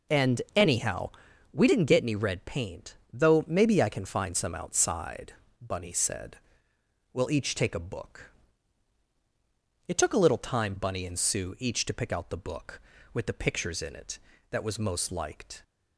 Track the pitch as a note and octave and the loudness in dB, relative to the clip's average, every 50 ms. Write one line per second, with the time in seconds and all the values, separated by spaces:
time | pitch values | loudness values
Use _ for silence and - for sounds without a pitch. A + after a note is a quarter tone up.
0 | _ _ D#3 C#3+ C3 C3 B2 A#2 - - - G#3 G#3 D#3+ B2 G#2 - A2 F#2 F2+ | _ _ 2 4 4 4 2 2 -2 0 4 4 6 6 4 2 0 -2 -2 -4
1 | F2 F2 - - - - - _ _ _ - B2+ G#3 C4+ F#4+ A#3 D#3+ A#2+ E3+ - | -6 -8 -10 -16 -20 -20 -20 _ _ _ 2 4 6 6 6 4 6 6 6 4
2 | A2+ A#2 G#2+ G2+ A2 G2+ F2+ F2+ - - - D3 A#2+ F#2+ F2 - - - - - | 4 0 -2 0 0 -2 -2 -4 -8 -8 -6 -6 -6 -6 -8 -14 -16 -18 -20 -20
3 | _ _ - A#2+ D#3 D#3+ D#3+ D#3 - - D#3+ F#3 A3+ A3+ G#3+ D#3+ A#2 G#2 - - | _ _ -2 2 6 6 6 6 4 2 4 4 4 6 6 4 4 2 0 -4
4 | F#2+ - - G#2 G2 F2+ E2+ - - F2+ E2+ D#2+ D#2+ - - - - - E2 E2 | -8 -4 -2 -2 -2 -2 -4 -4 -4 -4 -6 -6 -10 -4 0 0 0 0 0 -6
5 | D#2 - - - - - - - _ _ _ _ B2 A2+ G2 F2 F2+ F2 F2 - | -6 -8 -10 -12 -14 -16 -20 -20 _ _ _ _ -10 -8 -8 -8 -6 -6 -2 -2
6 | - - - G#1+ A1 A#1 - - _ _ _ _ _ _ _ _ _ _ _ _ | -2 -2 -2 -8 -10 -14 -16 -20 _ _ _ _ _ _ _ _ _ _ _ _
7 | _ _ _ B2+ B2+ A#2 D3+ C#3+ - - - - B2 G#2 - F#2+ E2+ F#2 - - | _ _ _ -2 0 0 0 0 0 -2 -2 -2 -2 -2 -2 -6 -8 -8 -10 -12
8 | - - _ - - - _ _ _ _ _ _ _ _ _ _ _ _ _ _ | -12 -14 _ -20 -20 -20 _ _ _ _ _ _ _ _ _ _ _ _ _ _
9 | _ _ _ _ _ _ _ _ _ _ _ _ _ _ _ _ _ - F3 - | _ _ _ _ _ _ _ _ _ _ _ _ _ _ _ _ _ -2 2 2
10 | F4+ F4+ - A3+ F3+ D3+ A#2+ G#2 - - - A#2 A2 G2+ G2 F#2 - F#2+ F#2+ F#2+ | 2 4 6 6 6 6 6 4 -2 -4 -2 0 0 -2 -2 -4 -4 -4 -4 -4
11 | F2+ F2+ F2 F2 - - - G2+ F#2 F2+ - - C3 B2 A2 - - - G#2+ - | -6 -6 -4 -2 -2 0 0 -2 -2 -4 -6 -4 -4 -4 -2 -2 -4 -4 -4 -4
12 | B2+ - G2 F2 E2+ - - F2 - E2+ E2+ - - - - - - - - - | -4 -4 -4 -6 -4 -6 -10 -8 -8 -10 -10 -10 -12 -14 -18 -18 -20 -20 -20 -20
13 | - - - A#2+ - - - _ - - - - - F2 E2 - - D2+ - - | -20 -8 -6 -4 -4 -4 -6 _ -2 -2 -2 -2 -6 -6 -6 -6 -8 -8 -10 -14
14 | - - - - - - _ _ _ _ - A2+ F2+ A2 G2 - G#2+ G#2 F2 F2 | -14 -14 -14 -14 -16 -20 _ _ _ _ -6 -4 -4 -4 -4 -2 -4 -2 -2 -4
15 | - - F#2 E2+ D#2 D2+ E2+ _ - _ - - - _ _ _ _ _ _ | -4 -4 -4 -6 -6 -8 -10 _ -18 _ -18 -20 -20 _ _ _ _ _ _